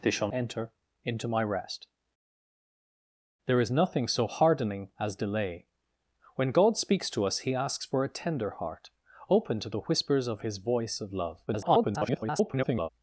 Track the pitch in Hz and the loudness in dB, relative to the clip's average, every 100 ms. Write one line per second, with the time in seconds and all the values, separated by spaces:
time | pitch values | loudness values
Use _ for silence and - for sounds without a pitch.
0 | 117 - 107 127 120 117 113 _ _ _ | 0 0 -2 -2 -4 -6 -8 _ _ _
1 | 127 117 120 110 107 95 - - - _ | -6 -4 -2 0 0 -2 -6 -14 -14 _
2 | _ _ _ _ _ _ _ _ _ _ | _ _ _ _ _ _ _ _ _ _
3 | _ _ _ _ - 123 110 131 180 147 | _ _ _ _ 2 2 4 2 2 0
4 | 117 - 110 - 160 139 110 98 98 _ | -2 0 -2 4 4 4 0 -4 -10 _
5 | 107 95 101 107 98 85 _ _ _ _ | -6 -2 -2 -2 -2 -6 _ _ _ _
6 | _ _ _ - 131 156 208 214 - 190 | _ _ _ -2 2 6 4 4 0 0
7 | - - 98 - 131 131 139 - - 131 | 0 0 0 0 -2 -2 -4 -6 -2 -2
8 | 135 - 175 151 104 - 82 82 - _ | -2 -4 -4 -2 -4 -4 -8 -8 -18 _
9 | _ - - 202 - 110 104 104 - 165 | _ -20 2 2 2 -4 -2 -6 -2 -2
10 | - 139 123 107 113 101 101 120 113 - | 2 0 0 -4 -6 -4 -2 0 -2 -6
11 | 104 95 85 82 - 107 104 170 214 101 | -6 -4 -4 -4 -4 -2 4 4 4 -2
12 | 104 139 110 151 214 135 131 117 82 _ | -2 -2 0 0 0 0 0 0 -2 _